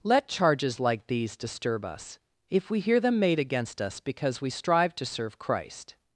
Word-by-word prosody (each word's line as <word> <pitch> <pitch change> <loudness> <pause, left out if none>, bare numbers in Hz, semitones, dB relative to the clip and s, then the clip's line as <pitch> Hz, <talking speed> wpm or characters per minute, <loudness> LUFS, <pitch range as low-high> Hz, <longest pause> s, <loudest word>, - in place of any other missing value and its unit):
Let 260 +6 +4
charges 140 - +2
like 120 -4 +1
these 115 -3 -3
disturb 115 -2 -4
us, - - -11 0.3
if 190 +2 0
we 220 - +2
hear 230 +5 +4
them 245 -2 +3
made 180 -5 +4
against 130 -5 -2
us 100 -1 -5
because 135 -1 -4
we 135 - -2
strive 170 +5 +2
to 135 - -5
serve 115 -3 -5
Christ. - - -5
135 Hz, 185 wpm, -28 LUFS, 120-185 Hz, 0.3 s, Let